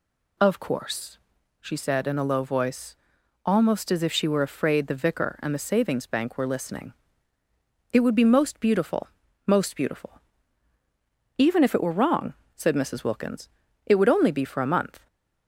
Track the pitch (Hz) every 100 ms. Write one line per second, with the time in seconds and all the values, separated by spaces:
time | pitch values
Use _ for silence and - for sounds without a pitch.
0 | _ _ _ _ 202 180 - - - -
1 | - - _ _ _ _ - 151 - 135
2 | 139 143 139 135 131 131 127 - - _
3 | _ _ _ _ - 208 226 208 - 175
4 | 160 - 160 147 139 - 160 151 143 135
5 | 165 - - - 147 143 - 214 240 127
6 | - 117 117 - 131 131 - - - _
7 | _ _ _ _ _ _ _ _ _ 240
8 | 247 226 226 254 294 - 220 202 156 -
9 | - _ _ _ - 202 190 - 139 -
10 | - - _ _ _ _ _ _ _ _
11 | _ _ _ - 285 359 262 - 175 165
12 | 294 - - - _ _ 165 143 131 -
13 | 120 107 - - - _ _ _ - 196
14 | 196 370 269 147 135 - 127 170 - -
15 | _ _ _ _